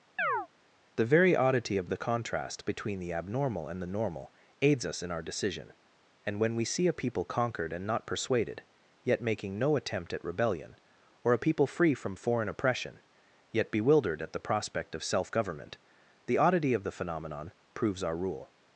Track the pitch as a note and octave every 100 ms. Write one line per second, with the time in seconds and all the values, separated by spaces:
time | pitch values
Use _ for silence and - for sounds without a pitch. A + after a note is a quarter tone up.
0 | _ - D#5 A#4 F#4 _ _ _ _ -
1 | A2+ D#3 F#3 E3 C3 B2+ - G2 E2+ F#2
2 | - A#2 A#2 E2 C2 - - G2 A2 F#2+
3 | F2 E2+ F2 B2 C#3 F#2+ D2+ F2+ F2+ G2+
4 | G#2+ D2 B1+ _ _ _ C#3+ C3+ E2+ -
5 | F2 E2+ D#2 - G#2 E2 A1 - _ _
6 | _ _ - G#2 A2 A#2 A2+ - F3+ D#3
7 | A#2+ - E2+ - A#2+ A2+ E2 E2+ G2 A#2
8 | - F#2 - B2 E2+ - - _ _ _
9 | B2 A#2+ A#2 G#2+ G2+ G2 C3+ D3 - G#2
10 | E2+ E2 D#2+ F2+ A#2 E2+ A#1 - _ _
11 | _ _ A#2+ A#2+ D#3+ D#3+ C#3 - E3+ C3
12 | G#2 F#2+ - A#2+ G#2 E2+ C3 A#2+ - -
13 | _ _ _ _ _ A2 G#2 G#2+ A#2 D#3
14 | A2 D#2 D#2 - - G#2+ - F2 D#2 D#2+
15 | - G2 F2+ A2+ F#2+ D2+ A1+ - _ _
16 | _ _ - A2+ D#3 F3+ C#3+ A2+ G2 -
17 | F2 D#2+ D#2 D2 D#2+ _ _ - A2+ F#2
18 | F2 E2 F#2 C#2 B1 _ _